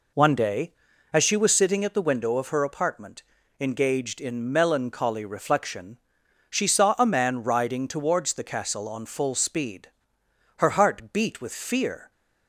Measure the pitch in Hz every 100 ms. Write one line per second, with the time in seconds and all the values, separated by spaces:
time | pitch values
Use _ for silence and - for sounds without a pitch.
0 | _ - 151 123 107 101 165 _ _ _
1 | _ 156 - 208 208 - 190 196 202 208
2 | 156 127 113 123 127 151 143 - 175 -
3 | 101 - _ _ _ _ 139 120 135 131
4 | 120 - 135 120 120 147 170 147 123 -
5 | 123 110 104 98 - 147 - 101 90 120
6 | _ _ _ _ _ - 196 - 202 214
7 | 240 143 127 127 113 120 120 127 131 156
8 | 147 175 151 - 117 117 98 107 107 110
9 | 113 - 139 123 - 170 131 92 - _
10 | _ _ _ _ _ - 160 175 202 117
11 | 110 208 220 - 123 - - 254 190 85
12 | - _ _ _